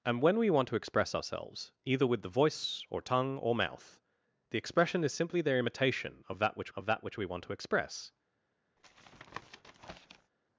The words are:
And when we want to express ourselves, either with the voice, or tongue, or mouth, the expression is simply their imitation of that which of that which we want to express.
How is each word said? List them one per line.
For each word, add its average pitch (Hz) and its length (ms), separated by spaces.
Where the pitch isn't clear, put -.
And 120 180
when 180 180
we 226 100
want 139 200
to 123 60
express - 380
ourselves, - 600
either 131 220
with 117 160
the 95 60
voice, 139 600
or 90 120
tongue, 131 360
or 120 160
mouth, - 480
the - 80
expression 170 460
is 139 100
simply 170 280
their 139 180
imitation - 680
of 92 120
that 107 180
which - 180
of 95 120
that 110 180
which 101 140
we 101 100
want 87 180
to - 80
express. - 600